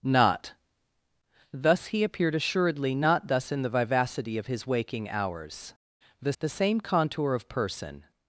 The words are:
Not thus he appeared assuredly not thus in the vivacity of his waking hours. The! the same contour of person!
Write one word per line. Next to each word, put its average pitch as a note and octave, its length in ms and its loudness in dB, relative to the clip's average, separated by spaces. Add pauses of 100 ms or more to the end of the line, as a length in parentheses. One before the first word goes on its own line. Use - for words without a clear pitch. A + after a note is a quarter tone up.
Not B2 500 4 (1000)
thus D#3 340 4
he G#3+ 160 0
appeared E3+ 320 0
assuredly D3+ 600 0
not D3+ 320 2
thus B2+ 240 0
in C#3 100 -2
the B2+ 80 0
vivacity A#2+ 680 0
of G#2+ 100 -6
his B2 180 -6
waking A#2 440 -2
hours. F2+ 640 -6 (480)
The! C#3 180 -2
the D#3 100 -2
same G#3 300 0
contour D#3 540 0
of A#2+ 140 -4
person! E2 580 -6 (220)